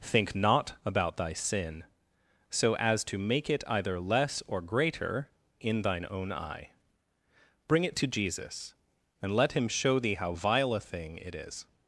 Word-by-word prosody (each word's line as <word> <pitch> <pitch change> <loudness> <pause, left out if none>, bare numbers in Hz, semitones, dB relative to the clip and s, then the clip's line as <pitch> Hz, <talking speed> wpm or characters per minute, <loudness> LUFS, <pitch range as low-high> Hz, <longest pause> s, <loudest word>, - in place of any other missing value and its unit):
Think 115 -8 +2
not 105 +2 +4
about - - 0
thy - - -3
sin 85 -5 -3 0.7
so 115 -1 +4
as 110 -2 +3
to 100 - -4
make 120 +11 0
it 150 -2 +1
either 100 -5 -1
less 115 +10 +1
or - - -4
greater 135 - -1 0.3
in 110 -2 0
thine 95 -4 -1
own 95 0 -5
eye. - - -8 1.0
Bring 160 +3 +5
it - - -4
to 140 - +2
Jesus, 105 -8 -4 0.5
and 100 0 -3
let 115 - +4
him 115 - +1
show 130 +3 +3
thee 110 -5 +1
how 85 -2 -3
vile 110 +9 +3
a 105 - -1
thing 80 -4 -10
it 90 -1 -12
is. - - -10
105 Hz, 165 wpm, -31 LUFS, 95-125 Hz, 1.0 s, Bring